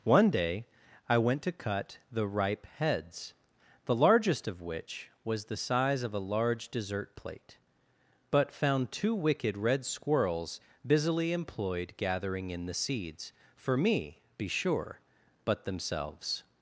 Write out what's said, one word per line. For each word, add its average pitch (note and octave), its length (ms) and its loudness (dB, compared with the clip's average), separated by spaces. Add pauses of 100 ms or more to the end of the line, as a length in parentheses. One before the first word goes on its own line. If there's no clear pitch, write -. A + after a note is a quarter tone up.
One F3+ 280 8
day F#2 340 0 (420)
I A#2+ 120 6
went B2 240 2
to F3+ 100 -2
cut - 480 -6 (100)
the A2 160 -2
ripe G2+ 400 -2 (120)
heads, F2 560 -4 (520)
the B2 100 2
largest F#3+ 520 4
of F2+ 140 -8
which - 480 -8 (160)
was A2 200 -2
the G#2+ 120 -6
size C3 460 0
of G#2+ 100 -4
a G#2 60 -2
large A2 500 0
dessert G2+ 480 -4
plate, - 400 -14 (760)
but C#3+ 220 4
found C3+ 400 0
two A3 200 0
wicked D3+ 440 0
red A#2+ 280 2
squirrels F2+ 760 0 (260)
busily E3 460 2
employed F#2 640 -4
gathering F#2+ 520 -2
in F2 160 -6
the F2+ 80 -6
seeds, F2 600 -6 (240)
for - 180 -2
me, C3 440 0 (180)
be G#2 100 -4
sure, - 520 -2 (460)
but G#2 200 2
themselves. D#2+ 760 -4 (180)